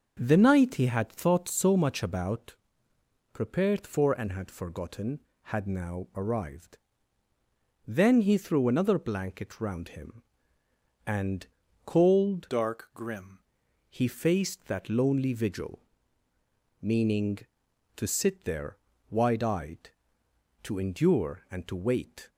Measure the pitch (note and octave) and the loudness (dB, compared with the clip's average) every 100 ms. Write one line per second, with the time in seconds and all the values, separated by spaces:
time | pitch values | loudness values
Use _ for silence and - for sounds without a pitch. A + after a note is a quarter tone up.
0 | _ - A#2+ E3 A#3+ C#4+ B3+ - B2 A#2 | _ -8 4 6 8 8 4 2 0 0
1 | A2 - E3+ F3+ F3+ - F#3 F#3+ C#3+ - | -2 -2 2 2 0 0 2 4 2 -2
2 | F#2+ F#2 F2+ G#2+ - - _ _ _ _ | -4 -4 -4 -4 -8 -20 _ _ _ _
3 | _ _ _ - A2 E3+ G3 G3+ - - | _ _ _ -8 -4 0 0 0 -2 0
4 | C#3+ B2+ G#2+ F#2 F2 - F2+ E2+ F2 - | 2 2 -4 -6 -10 -10 -10 -8 -8 -6
5 | G#2+ D3 _ _ - A2 G2 F#2+ F2 F2+ | -6 -6 _ _ -6 -6 -4 -6 -6 -8
6 | - - G2+ A#2 D#2+ D2+ - - _ _ | -10 -8 -4 -4 -6 -14 -20 -20 _ _
7 | _ _ _ _ _ _ _ _ - A#2 | _ _ _ _ _ _ _ _ -6 2
8 | G#3+ B3+ G3+ G3+ - D3+ B2 C3 G3 F#3+ | 6 6 4 2 2 2 4 2 2 0
9 | - G2+ F#2+ - - - G#2+ F2 E2 - | 0 -4 -6 -8 -14 -6 -6 -6 -10 -14
10 | D2 A2+ _ _ _ _ _ _ _ _ | -16 -18 _ _ _ _ _ _ _ _
11 | - G#2 G2 F#2+ - _ _ _ - E3+ | -6 -4 -2 -6 -10 _ _ _ 0 4
12 | F3 G3 G3+ F#3+ - A#2+ A2 A2+ - A2 | 6 4 2 -4 -4 -2 -2 -4 -14 -12
13 | A2+ G#2+ F#2+ F#2+ _ _ _ _ _ - | -8 -8 -12 -20 _ _ _ _ _ -4
14 | B2 - D#3+ F#3 F#3 - - F#2+ - A2+ | -4 0 0 0 -2 -8 -8 -8 -2 0
15 | C3+ C#3 C3 A#2 A2 F2+ C#2+ - _ _ | 2 0 -2 -2 -4 -4 -10 -12 _ _
16 | _ _ _ _ _ _ _ _ G2+ A2+ | _ _ _ _ _ _ _ _ -2 0
17 | A2 G#2 G2+ G2+ - _ _ _ _ - | 2 0 -2 -4 -10 _ _ _ _ -8
18 | G#2 - G3 F#3+ - D#2+ D2 - _ _ | -6 0 -2 -2 -8 -6 -8 -14 _ _
19 | _ G#2+ A#2+ A2+ A#2 F#2+ D#2 D#2+ - _ | _ 0 0 0 -2 -4 -8 -14 -20 _
20 | _ _ _ _ _ _ - G2 F#2+ F2+ | _ _ _ _ _ _ -8 -4 -4 0
21 | E3+ D3 D2+ C#2+ _ F2+ - F#2 G2+ B2 | 2 2 0 -8 _ -12 -8 -6 -2 -2
22 | - - - | -4 -18 -20